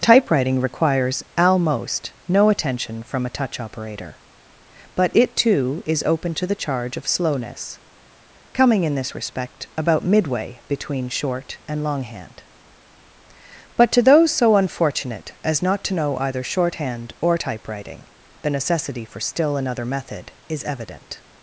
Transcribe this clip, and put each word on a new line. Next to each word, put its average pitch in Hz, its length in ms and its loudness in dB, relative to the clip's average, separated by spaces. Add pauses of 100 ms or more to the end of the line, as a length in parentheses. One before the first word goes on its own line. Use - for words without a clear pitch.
Typewriting 135 580 4
requires 131 600 0 (160)
al 185 220 4
most 135 540 -2 (140)
no 202 220 4
attention 123 540 -2
from 127 200 -4
a 123 60 -2
touch - 300 -6
operator, 110 580 -10 (800)
but 180 180 2
it - 220 4
too 151 500 0
is 156 220 -2
open 165 260 0
to 180 140 -4
the 202 80 -2
charge 123 420 -4
of 135 100 -8
slowness, 131 680 -4 (760)
coming 240 320 4
in 151 120 0
this 135 180 -4
respect - 540 -8 (100)
about 156 260 2
midway 131 640 0
between 139 400 -4
short 127 600 -6
and 151 160 -4
longhand. 123 580 -6 (1400)
But 240 140 6
to 247 100 4
those 294 300 8
so 226 240 4
unfortunate 147 760 -2 (100)
as 156 180 0
not 190 220 0
to - 100 -4
know 151 240 -2
either 131 240 -2
shorthand 127 800 -4
or 170 160 2
typewriting 110 720 -8 (340)
the 151 100 0
necessity 139 520 -2
for 113 160 -14
still 147 380 -2
another 123 280 -4
method 131 460 -6 (160)
is 156 160 -6
evident. 117 560 -10 (240)